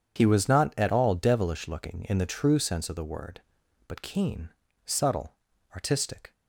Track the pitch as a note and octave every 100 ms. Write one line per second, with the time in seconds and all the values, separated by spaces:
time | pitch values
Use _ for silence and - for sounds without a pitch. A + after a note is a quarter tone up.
0 | _ - A2 G#2 - C#3 D3+ - G2+ A2+
1 | B2 F2+ A#2+ A#2+ F2+ D#2+ - E2 - E2
2 | - G2 F2+ - C#3+ D3+ - E2+ - E2+
3 | D#2 D#2 D2+ - _ _ _ _ _ -
4 | - F#3+ F#3 - D#2+ _ _ _ - -
5 | C#3+ D#2 - _ _ _ _ F2+ - C#3+
6 | - - - _